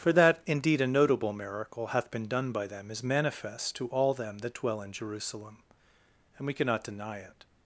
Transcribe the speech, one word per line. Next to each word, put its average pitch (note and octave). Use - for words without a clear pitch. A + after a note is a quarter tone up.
for E3+
that E3
indeed D3
a C3
notable C3
miracle G#2
hath A#2+
been A2+
done B2+
by G#2+
them G2+
is A2
manifest C3
to B2+
all C3
them G#2+
that A#2+
dwell A2
in G2
Jerusalem; G#2+
and C#3
we C#3
cannot B2
deny G#2
it. -